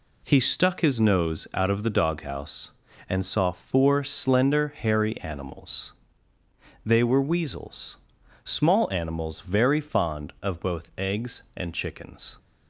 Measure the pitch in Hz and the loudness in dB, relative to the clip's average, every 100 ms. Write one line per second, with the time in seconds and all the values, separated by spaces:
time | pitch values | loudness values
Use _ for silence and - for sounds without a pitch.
0 | _ _ - 139 - - 185 180 151 123 | _ _ 2 2 4 2 0 2 0 4
1 | 107 95 82 80 - - 92 101 110 104 | 4 4 2 -2 -4 -2 0 0 0 2
2 | 80 78 73 69 71 - - _ _ - | 2 0 -6 -8 -8 -10 -12 _ _ -20
3 | - 95 92 - 92 87 - 135 139 143 | -4 -2 0 0 0 -2 -2 2 4 2
4 | 139 - - 127 135 151 147 - 113 107 | 0 -2 2 4 4 2 -2 -2 0 2
5 | 107 - 80 73 67 - - - - _ | 0 -2 -8 -8 -8 -12 -8 -8 -8 _
6 | _ _ _ _ _ _ - - 110 113 | _ _ _ _ _ _ -20 -12 2 2
7 | 120 135 139 175 156 87 - - - - | 4 2 2 -2 -2 -8 -10 -10 -10 -12
8 | _ _ _ - - - 156 208 220 90 | _ _ _ -14 -6 2 4 4 2 -2
9 | 82 80 80 78 87 101 123 151 147 107 | -2 -4 -4 -6 -2 2 2 2 0 0
10 | 85 76 73 - 101 87 95 85 - - | 0 -2 -10 -6 -6 -2 -4 -4 -8 -6
11 | 95 107 117 - - - 87 85 82 - | -4 -4 -4 -8 -10 -8 -6 -4 -8 -10
12 | - - - - _ _ | -18 -10 -10 -12 _ _